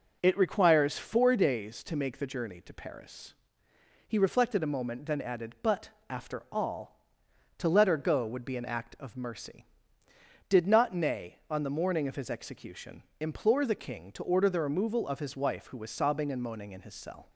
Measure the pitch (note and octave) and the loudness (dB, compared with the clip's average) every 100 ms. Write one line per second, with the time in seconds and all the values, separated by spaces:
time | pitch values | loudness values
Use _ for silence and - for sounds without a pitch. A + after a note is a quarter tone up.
0 | _ _ F3+ F#3 F#3 - F3+ D#3 C#3+ - | _ _ 2 4 2 6 6 8 4 -2
1 | - A#3 B3 B3 D#3+ A#2+ G#2 A#2 - D#3 | -2 4 4 6 2 2 -6 -12 -6 -2
2 | C3+ B2 C3+ B2+ A2+ F2+ - - - - | -4 -4 -6 -4 -6 -10 -16 -14 -12 -14
3 | - - - _ _ _ _ _ _ _ | -18 -20 -20 _ _ _ _ _ _ _
4 | _ G#3+ F#3+ B3 A#3+ G#3 D3+ C#3 B2 A#2+ | _ 2 4 4 2 2 0 -2 -4 -6
5 | D3 D3 B2 A#2+ A#2 - A3+ G3+ - _ | -4 -4 -2 -6 -8 -2 0 0 -4 _
6 | _ B2+ - B2+ - - C3+ F2+ G2+ _ | _ -10 -6 -10 -6 -4 -4 -6 -10 _
7 | _ _ _ _ _ - E3 F#3 G#3 D#3 | _ _ _ _ _ -4 2 4 4 2
8 | D#3 C#3+ A2+ B2 A#2+ B2 A#2+ A#2 - - | 2 0 0 -6 -6 -6 -4 -6 -8 -14
9 | B2+ B2+ B2 A2 - - _ _ _ _ | -12 -8 -8 -10 -14 -16 _ _ _ _
10 | _ _ - _ _ F#3+ E3+ A3 B3 F#3 | _ _ -20 _ _ 4 8 6 6 2
11 | D#3 A2+ F2+ _ _ D3+ C#3+ D3 F#3 F3 | 0 0 -6 _ _ -2 -2 0 0 0
12 | C#3 C3 B2+ A#2 - B2+ G#2 F2 - - | -2 -4 -6 -6 -8 -12 -12 -14 -14 -16
13 | _ _ D#3 D3 G#3+ C4+ C4+ G#3 - G2 | _ _ -6 0 2 2 2 -2 -4 -10
14 | F2 - - F3+ G3 F3 D3 D#3 A3 A#3 | -10 -8 0 4 4 2 0 0 0 -2
15 | F#3 C#3 C#3 C#3 C#3 F#2 - B2 G#2+ - | -2 -4 -4 -2 -2 -2 -8 -10 -10 -2
16 | D3 D3 D3 C3 A#2+ A2 G#2 F#2 G2 - | 0 0 -2 -4 -4 -6 -10 -12 -14 -14
17 | - - - | -14 -14 -18